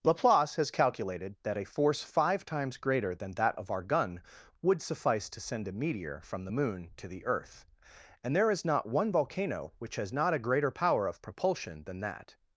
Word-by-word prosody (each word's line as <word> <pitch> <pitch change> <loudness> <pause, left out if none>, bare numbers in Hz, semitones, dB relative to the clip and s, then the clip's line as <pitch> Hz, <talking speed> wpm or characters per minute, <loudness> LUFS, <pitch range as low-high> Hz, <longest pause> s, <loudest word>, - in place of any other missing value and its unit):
"Laplace 160 -3 +6
has 155 -3 +1
calculated 95 -5 0
that 105 -1 -2
a - - -3
force 145 +7 +2
five 190 +2 +2
times 140 -4 -4
greater 130 -8 +1
than 95 +2 -9
that - - +2
of - - -10
our - - -2
gun 90 0 0 0.4
would 185 -1 +4
suffice 110 - 0
to - - -11
send 110 -4 -5
a - - -5
meteor 100 - -4
from 95 -1 -8
the 95 - -8
moon 105 -8 -2
to - - -12
the 95 -1 -12
earth, - - -3 0.6
and 125 +4 -1
there 215 +5 +5
is 190 -5 0
not 150 -9 +2
one 150 - +2
volcano 185 +3 -1
which 115 - -8
has 100 - -4
not 155 +4 +3
a - - -1
greater 130 +5 +2
power 175 +6 +2
of - - -6
propulsion 90 - -3
than 95 0 -9
that." 105 - -7
130 Hz, 200 wpm, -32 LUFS, 95-160 Hz, 0.6 s, Laplace